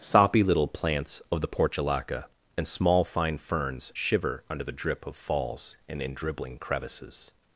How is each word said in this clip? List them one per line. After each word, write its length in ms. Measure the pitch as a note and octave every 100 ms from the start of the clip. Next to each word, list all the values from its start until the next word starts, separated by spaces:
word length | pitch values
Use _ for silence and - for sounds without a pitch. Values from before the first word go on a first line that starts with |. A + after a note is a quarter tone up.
Soppy 380 | - G#2+ G2+ A2
little 260 | G2 D#2 D2
plants 540 | - E2 D2 C#2 - -
of 100 | E2
the 60 | D2+
portulaca 760 | - D#2+ - C#2+ C2+ - B1+ - _ _ -
and 100 | D#2+
small, 360 | - F2+ F2+
fine 340 | E2+ F2 E2 D2+
ferns 540 | - E2 C2+ B1+ -
shiver 520 | - - G#2 C#2 C2 _
under 120 | D2+
the 160 | C2+ C2
drip 280 | E2 C#2+ D#2+
of 100 | -
falls 640 | - D2 B1 A#1+ - - -
and 140 | D2+
in 100 | C2+
dribbling 460 | C#2 D#2 C#2+ C2 C#2
crevices. 760 | - C#2 B1 - - - - _ _